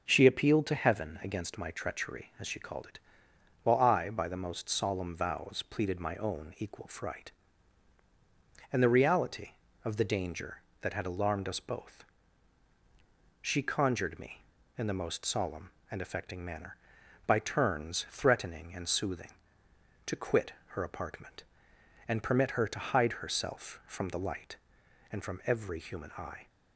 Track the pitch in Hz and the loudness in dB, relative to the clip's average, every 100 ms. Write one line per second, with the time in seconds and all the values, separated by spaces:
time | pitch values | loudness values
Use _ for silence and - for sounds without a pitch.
0 | - - 131 - 143 151 151 147 - 104 | 4 10 10 8 4 4 4 4 4 4
1 | 78 80 98 95 85 - 82 - 87 - | -2 -8 -4 -4 -4 -6 -8 -4 -6 -4
2 | - - - - - - - - - - | -8 -10 -14 -12 -8 -8 -8 -10 -10 -18
3 | _ - _ _ _ _ 113 120 123 98 | _ -20 _ _ _ _ 4 6 6 6
4 | 87 110 85 92 90 85 - - 101 95 | 2 -2 -2 -2 -4 -6 -6 -2 0 0
5 | 87 85 87 76 - - - - 101 87 | -4 -2 -2 -2 -6 -10 -8 -2 -2 -2
6 | 82 85 107 78 78 - 107 - - - | -4 -4 -4 -4 -10 -10 -10 -10 -14 -8
7 | 95 - - _ _ _ _ _ _ _ | -8 -8 -16 _ _ _ _ _ _ _
8 | _ _ _ _ _ - - 131 123 123 | _ _ _ _ _ -20 -2 4 6 8
9 | 139 180 127 - - _ _ _ 117 107 | 6 4 0 -6 -12 _ _ _ -6 0
10 | 104 104 90 82 76 - _ _ 95 101 | 2 2 -2 -6 -10 -14 _ _ -4 -4
11 | 92 90 104 101 95 95 - 120 - - | -4 0 0 0 -2 -6 -6 -8 -8 -20
12 | - _ _ _ _ _ _ _ _ _ | -20 _ _ _ _ _ _ _ _ _
13 | _ _ _ _ - 151 123 - 135 117 | _ _ _ _ -2 -2 -2 2 2 2
14 | 87 - - - _ _ _ - 110 95 | -2 -6 -16 -18 _ _ _ -4 -2 -2
15 | 85 - - 117 87 78 92 _ _ 101 | -4 -6 -2 -2 -2 -4 -16 _ _ -8
16 | 90 87 - 92 87 80 80 - _ - | -4 -6 -6 -10 -8 -10 -12 -18 _ -20
17 | - - - 107 - - 120 78 80 85 | -20 -8 2 2 2 2 2 0 -4 -8
18 | - - 139 120 90 80 82 90 87 - | -8 2 4 4 2 -10 -12 -10 -4 -2
19 | 104 87 - - _ _ _ _ _ _ | -2 -4 -10 -20 _ _ _ _ _ _
20 | - - - 120 - - _ - 87 - | -8 -6 2 2 2 -16 _ -6 -6 -6
21 | 85 - - - - _ _ - - - | -8 -8 -18 -20 -20 _ _ -20 -20 -16
22 | - 113 - 127 131 - 110 - - 131 | -4 -4 2 4 4 2 0 0 2 4
23 | 117 - - - - - - - - - | 4 0 -4 -4 -4 -8 -14 -18 -16 -6
24 | 95 85 92 73 - - _ _ _ _ | -4 -2 -4 -6 -10 -20 _ _ _ _
25 | - 107 - 92 - 117 104 82 - 87 | -10 -8 -6 -6 -2 -2 -2 -8 -8 -10
26 | 76 - 76 - - _ _ | -10 -10 -10 -12 -18 _ _